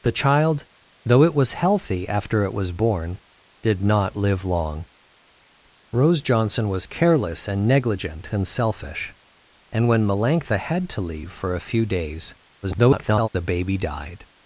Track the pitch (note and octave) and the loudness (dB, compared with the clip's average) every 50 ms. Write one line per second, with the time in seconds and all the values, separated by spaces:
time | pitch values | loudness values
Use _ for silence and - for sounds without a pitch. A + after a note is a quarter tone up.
0 | - A#2+ - - - C#3 C#3 D3 D#3 D#3+ D#3 C#3+ - _ _ _ _ _ _ _ | -2 -2 -2 0 2 2 4 4 4 2 0 -2 -6 _ _ _ _ _ _ _
1 | _ A2+ A#2+ C3 D3+ E3+ D3+ C#3+ C3+ - - - - F#3 G#3 G3 - - G2 F2+ | _ 4 6 6 6 6 4 2 2 2 0 0 2 2 2 0 -2 -4 -6 -6
2 | F2+ - G2+ G#2 - - - G#2+ G2+ F#2+ G#2 G#2+ G2 F2+ F2 F2 A2 A#2 G#2 E2+ | -4 -4 -4 -4 -2 0 0 0 0 0 -2 -4 -4 -4 -2 0 0 0 0 0
3 | E2 E2 F#2+ - _ _ _ _ _ _ _ _ - A2 G#2 F2+ G2 G2+ G#2+ G#2+ | -4 -6 -8 -10 _ _ _ _ _ _ _ _ -2 -2 0 2 2 2 4 4
4 | G2 F#2 - G#2 G2+ G2+ G2 F#2 F#2 F#2 F2+ E2+ D#2+ D#2 D2+ D#2 E2 _ _ _ | 2 0 -2 -2 0 0 0 0 -2 -2 -2 -2 -2 -2 -6 -8 -10 _ _ _
5 | _ _ _ _ _ _ _ _ _ _ _ _ _ _ _ _ _ _ - A#2 | _ _ _ _ _ _ _ _ _ _ _ _ _ _ _ _ _ _ 0 2
6 | C#3 D#3+ F3 D3 - - B2 A2+ A2 G#2 - - A2 G#2 F#2+ F#2 - - - - | 4 4 2 2 2 0 2 2 2 0 0 0 0 -2 -2 -2 -4 -6 -2 2
7 | E3 E3+ E3 C#3+ G2+ E2 D#2+ - - - G2 G2 G2+ A2+ C3 C#3 B2 A#2+ G#2 G2 | 4 4 4 2 2 -2 -2 -2 -2 -2 0 0 2 2 2 2 2 0 -2 -2
8 | - E2+ D#2 D#2 - - - G2+ F#2+ - - - A#2 A2+ - - - D2 - - | -4 -8 -10 -10 -10 -4 -2 -2 0 0 0 0 0 -2 -2 -4 -10 -12 -10 -10
9 | - - - _ _ _ _ _ _ _ _ _ _ _ - A2 A#2 A#2+ A#2 A2+ | -12 -12 -14 _ _ _ _ _ _ _ _ _ _ _ -2 0 2 4 4 4
10 | G#2+ G2+ G2 G2+ G#2+ B2+ D#3 E3+ - - G#2+ G2 - - D#3+ F3+ F#3 - - - | 2 2 0 0 0 0 0 0 0 -2 -2 -2 -2 -2 -4 -4 -4 -4 -6 -6
11 | F#2 E2 D#2 D#2 D#2 F2 - - - F#2 F2+ F2 - - - A2+ A2+ G#2 F#2+ F2+ | -6 -6 -6 -8 -10 -12 -10 -6 -4 -4 -4 -4 -4 -2 0 0 0 0 -2 -4
12 | E2 D2+ D#2 E2 - - - _ _ _ _ _ - F#2+ F2 E2+ A#2+ B2+ C#3+ - | -4 -6 -6 -6 -6 -8 -8 _ _ _ _ _ -8 -6 2 4 6 6 6 4
13 | - - G#2+ G#2+ A2+ A2 - F#2 E2+ F2+ F2+ F2 F2+ F#2+ G2 F#2 F2 D#2+ C#2 C#2 | 2 0 0 2 0 0 -2 -4 -2 -2 -2 -2 -2 -2 -2 -4 -4 -6 -6 -8
14 | C#2+ D2+ E2+ - - _ _ _ _ | -10 -12 -14 -16 -20 _ _ _ _